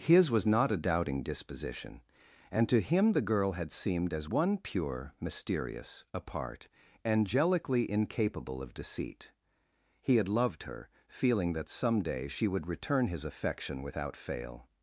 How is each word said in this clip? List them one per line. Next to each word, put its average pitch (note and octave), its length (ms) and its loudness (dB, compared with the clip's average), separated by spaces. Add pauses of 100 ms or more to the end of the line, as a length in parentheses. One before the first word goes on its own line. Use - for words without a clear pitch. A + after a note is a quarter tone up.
His E3+ 280 6
was A2 160 4
not A2+ 240 4
a F2+ 100 0
doubting E2 400 0
disposition, C2 800 -8 (480)
and A2 180 2
to A#2 140 4
him F#3+ 300 4
the D#3+ 100 2
girl G2 300 2
had F2 200 -4
seemed F2 440 0
as D2+ 120 -4
one D#3+ 320 0
pure, C#2+ 640 -4
mysterious, C2 840 -4 (100)
apart, B1+ 540 -6 (360)
angelically B2 880 2
incapable F#2 720 -2
of C2 100 -10
deceit. - 600 -8 (680)
He C3 140 2
had G2+ 140 4
loved G#2+ 340 0
her, A#1 260 -10 (200)
feeling G#2 460 2
that D#2+ 120 -4
some A#2 340 0
day C#2+ 280 -4
she - 180 -2
would F2+ 220 -2
return B2+ 400 0
his D#2+ 160 -4
affection D2 580 -4
without C#2+ 320 -6
fail. A#1+ 540 -8 (140)